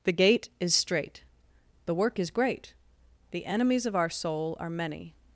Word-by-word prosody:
The 185 Hz, -, +3 dB
gate 190 Hz, +6 st, +5 dB
is 175 Hz, -2 st, +1 dB
strait. 65 Hz, -, +2 dB, 0.6 s
The 170 Hz, -, -1 dB
work 210 Hz, +4 st, 0 dB
is 175 Hz, -4 st, -2 dB
great. 250 Hz, +3 st, -1 dB, 0.6 s
The 175 Hz, -, -7 dB
enemies 250 Hz, +4 st, +1 dB
of 230 Hz, -4 st, -3 dB
our 170 Hz, -2 st, +2 dB
soul 160 Hz, -1 st, -4 dB
are 170 Hz, -, -7 dB
many. 165 Hz, -, -7 dB
175 Hz, 170 wpm, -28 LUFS, 165-215 Hz, 0.6 s, gate